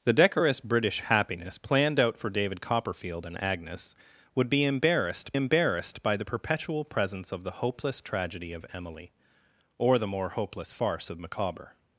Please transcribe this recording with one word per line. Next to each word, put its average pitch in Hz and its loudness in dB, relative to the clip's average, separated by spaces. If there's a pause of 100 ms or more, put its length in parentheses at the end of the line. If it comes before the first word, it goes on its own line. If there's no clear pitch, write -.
The 117 4
decorous 160 6
British 113 2
happiness 92 2
planned 143 4
out 117 4
for 107 -4
David 101 0
Copperfield 90 -2
and 85 -8
Agnes 90 -4 (400)
would 123 2
be 143 4
embarrassed 139 0
embarrassed 135 0
by 104 2
the 104 -4
perpetual 151 -4
presence 98 -2
of 90 -6
the 92 -6
hopeless - -4
tragedy 87 -6
of 82 -10
Emily, 85 -12 (680)
or 123 6
the 110 0
more 95 -2
hopeless 98 -6
farce 95 -2
of 82 -8
Micawber. 87 -6 (240)